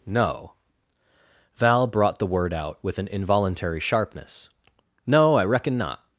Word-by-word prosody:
"No." - - -2 1.0
Val 120 +2 +4
brought 105 -3 +1
the 105 - -2
word 90 -2 -2
out 75 -2 -7
with - - -6
an 95 +1 -5
involuntary 95 -4 -1
sharpness. - - -4 0.6
"No, 155 +3 +6
I 115 - +4
reckon 125 +5 0
not. 115 - -6
100 Hz, 135 wpm, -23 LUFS, 90-120 Hz, 1.0 s, No